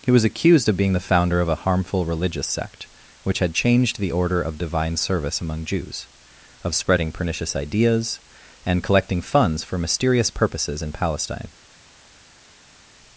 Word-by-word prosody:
He 125 - 0
was 125 -2 +6
accused 155 +5 +5
of 105 -4 +2
being 100 0 +2
the 90 - +1
founder 90 -1 +2
of 90 -1 0
a 80 - +2
harmful 95 +1 -1
religious 85 +2 -3
sect, - - -6 0.4
which 95 0 -1
had 90 -3 0
changed 120 +6 +3
the 95 -4 -3
order 90 +1 0
of 80 -1 -6
divine 80 -1 -3
service 80 -2 -1
among 80 -1 -6
Jews, - - -6 0.6
of - - -2
spreading 85 -4 +2
pernicious 85 -1 -4
ideas, 115 +10 0 0.4
and 90 -1 0
collecting 95 -2 +2
funds 80 -1 +2
for 95 - -6
mysterious 120 +7 +2
purposes 75 +2 -2
in 75 -1 -6
Palestine. - - -4
90 Hz, 155 wpm, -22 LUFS, 80-100 Hz, 0.6 s, was